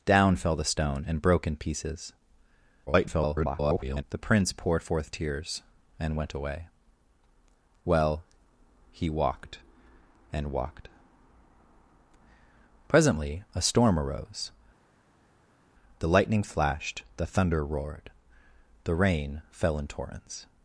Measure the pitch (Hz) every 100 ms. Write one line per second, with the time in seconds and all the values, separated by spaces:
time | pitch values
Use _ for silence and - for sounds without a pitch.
0 | - 98 98 92 85 78 76 - 76 69
1 | 76 80 90 87 85 76 - 76 78 76
2 | - _ _ _ _ _ _ _ - 85
3 | - 80 76 76 76 71 73 76 65 69
4 | - - - 110 90 - 92 82 - 82
5 | 76 - 78 71 82 - _ _ _ -
6 | 82 78 73 71 69 78 85 _ _ _
7 | _ _ _ _ _ _ _ _ - 82
8 | 78 78 - _ _ _ _ _ _ -
9 | 85 78 69 - - - - _ - -
10 | _ _ _ - 73 67 65 - - -
11 | _ _ _ _ _ _ _ _ _ _
12 | _ _ _ - _ _ _ _ _ 151
13 | 151 78 71 82 - - - 117 117 82
14 | 69 69 - - - - _ _ _ _
15 | _ _ _ _ _ _ _ _ _ _
16 | 82 90 107 110 101 - 73 73 - -
17 | - - 82 - 90 82 71 76 73 76
18 | - _ _ - - - _ _ - 82
19 | 98 80 71 73 - - 87 76 71 -
20 | 69 - - - - _